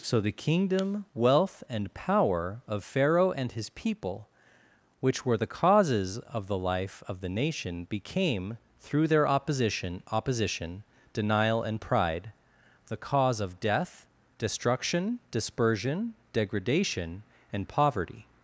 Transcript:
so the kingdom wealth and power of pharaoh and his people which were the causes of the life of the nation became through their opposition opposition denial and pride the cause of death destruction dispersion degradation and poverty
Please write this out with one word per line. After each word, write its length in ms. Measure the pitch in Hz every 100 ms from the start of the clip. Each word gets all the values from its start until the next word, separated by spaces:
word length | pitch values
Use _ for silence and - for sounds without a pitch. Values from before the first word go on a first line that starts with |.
so 160 | - 120
the 120 | 101
kingdom 720 | - - 165 190 190 190 208 196
wealth 480 | 120 120 143 190 - -
and 240 | 113 98
power 720 | - - 208 135 87 87 110 -
of 200 | 104 -
pharaoh 460 | 135 143 170 190
and 200 | 143 123
his 160 | 104 104
people 640 | - 220 214 113 104 107 _ _ _ _ _ _ _
which 240 | 131 - 127
were 100 | 110
the 100 | 107
causes 720 | - 170 208 175 110 95 107
of 280 | - 117 98
the 100 | 98
life 460 | 92 92 95 - -
of 140 | 92
the 80 | 92
nation 580 | 98 151 - 92 85 87
became 680 | 104 - 190 185 104 95 113 _ _
through 280 | - 147 156
their 200 | 156 139
opposition 760 | 139 - 135 113 - 90 90 -
opposition 760 | 110 - 120 101 - 82 92 - _ _
denial 500 | - 104 107 110 113
and 200 | 110 110
pride 500 | - 120 87 85 101 - _ _ _ _ -
the 100 | 110
cause 460 | - 139 131 110
of 180 | 98 90
death 460 | 107 113 180 - _ _ _ _
destruction 840 | 110 - 120 127 - 175 196 240 _
dispersion 840 | 117 - - 113 107 117 165 226 - _
degradation 920 | 117 104 104 95 156 196 - 82 90 - _ _
and 160 | 104 95
poverty 640 | - 147 104 82 110 - _